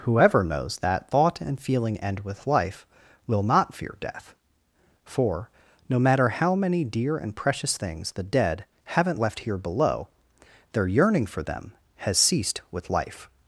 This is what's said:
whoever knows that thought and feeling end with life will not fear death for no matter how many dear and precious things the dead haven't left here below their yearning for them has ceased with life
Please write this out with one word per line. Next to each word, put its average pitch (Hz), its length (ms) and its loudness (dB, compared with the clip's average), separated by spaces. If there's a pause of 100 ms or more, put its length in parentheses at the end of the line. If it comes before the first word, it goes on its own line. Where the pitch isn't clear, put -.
whoever 127 420 4
knows 73 340 -4
that - 340 -2
thought 160 320 2
and 139 180 -6
feeling 113 400 -2
end 98 200 -4
with 101 280 -8
life 101 380 0 (420)
will 104 160 2
not 147 300 2
fear - 260 -10
death - 340 -10 (720)
for 104 460 -2 (400)
no 127 100 2
matter 131 300 6
how 175 260 0
many 180 280 0
dear 120 340 -2
and 104 180 -8
precious - 420 -2
things 90 360 -6
the 98 120 -8
dead 98 420 0 (200)
haven't 170 360 0
left 110 220 -2
here 104 180 -4
below 92 500 -2 (640)
their 98 160 0
yearning 143 380 4
for - 180 -8
them - 300 -10 (240)
has 98 200 -2
ceased - 440 0 (100)
with 87 180 -8
life - 400 -4 (180)